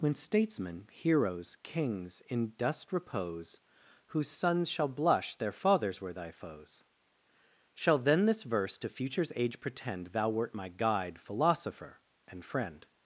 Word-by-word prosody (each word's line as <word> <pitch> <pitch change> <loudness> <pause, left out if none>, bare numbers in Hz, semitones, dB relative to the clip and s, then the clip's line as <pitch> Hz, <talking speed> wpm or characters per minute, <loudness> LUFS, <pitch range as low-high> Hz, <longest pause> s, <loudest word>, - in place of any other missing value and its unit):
When 150 -1 +3
statesmen, 145 - -1
heroes, 100 - +1
kings, 100 - -4
in 115 -3 -1
dust 125 +5 -2
repose, 90 - -4 0.5
Whose 150 -2 -1
sons 170 +3 +2
shall 160 -2 +1
blush 145 +5 +2
their 110 -3 -2
fathers 140 - +3
were 95 -2 -6
thy 85 -2 -9
foes, 80 -2 -14 0.9
Shall 155 -3 +5
then 150 +10 +6
this 220 0 +4
verse 105 - -1
to - - -4
futures 140 +5 -2
age 120 0 -1
pretend 90 -2 -6
Thou 110 +4 +1
wert 110 +1 -1
my 95 -3 -7
guide, 90 -3 0
philosopher, 155 - 0 0.3
and 90 -1 -13
friend? - - -5
115 Hz, 145 wpm, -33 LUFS, -, 0.9 s, then